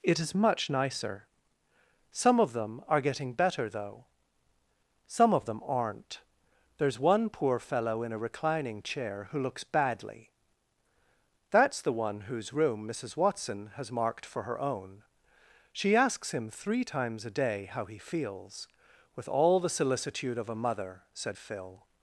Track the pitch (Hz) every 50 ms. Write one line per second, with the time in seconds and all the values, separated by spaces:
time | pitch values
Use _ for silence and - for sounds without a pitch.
0 | - - 165 156 165 - - 190 220 220 - - - - 143 131 135 135 - -
1 | - 104 98 104 - _ _ _ _ _ _ _ _ _ _ _ _ _ _ _
2 | _ _ _ - - 247 247 240 214 127 113 117 107 104 110 123 - - 151 151
3 | 127 143 131 - 143 127 120 117 180 185 - - 120 107 - 107 104 101 101 117
4 | - _ _ _ _ _ _ _ _ _ _ _ _ _ _ _ _ _ _ _
5 | _ _ - - 233 233 196 139 - 117 107 110 - - 139 127 117 107 104 104
6 | - _ - - _ _ _ _ _ _ _ _ _ _ _ - 147 139 113 113
7 | 135 170 196 214 226 208 - - 151 135 127 117 - - 147 123 113 113 110 113
8 | 117 117 113 107 113 117 - - - 156 160 160 139 120 107 104 - - - 147
9 | 123 107 98 101 104 - - 147 131 127 - - - _ - 156 143 131 113 98
10 | - 107 107 113 113 _ _ _ _ _ _ _ _ _ _ _ _ _ _ _
11 | _ _ _ _ _ _ _ _ _ _ - 208 269 - - - - 151 123 113
12 | 113 107 101 104 101 - 131 113 104 - 123 147 160 143 113 104 107 110 110 -
13 | - 110 - 151 175 202 196 - - - 104 101 104 107 - - 135 104 120 117
14 | 113 113 - - - - - 123 98 120 120 - 131 143 131 98 95 95 95 104
15 | _ _ _ _ _ _ _ _ _ _ _ _ _ _ _ - - 196 208 226
16 | 269 247 - - - - - 135 113 110 - - - - - 247 247 - - 139
17 | 127 117 113 110 107 117 101 143 135 120 104 101 98 90 - 127 107 98 113 101
18 | - - - 165 143 107 98 92 95 98 - - - _ _ _ _ _ - _
19 | _ _ _ - - - - 135 156 170 185 185 175 170 - - 156 131 131 120
20 | - 143 - - - 127 120 120 110 113 113 110 117 120 113 101 98 92 92 95
21 | _ _ _ - - 113 98 - - - 107 98 92 92 95 101 _ _ _ _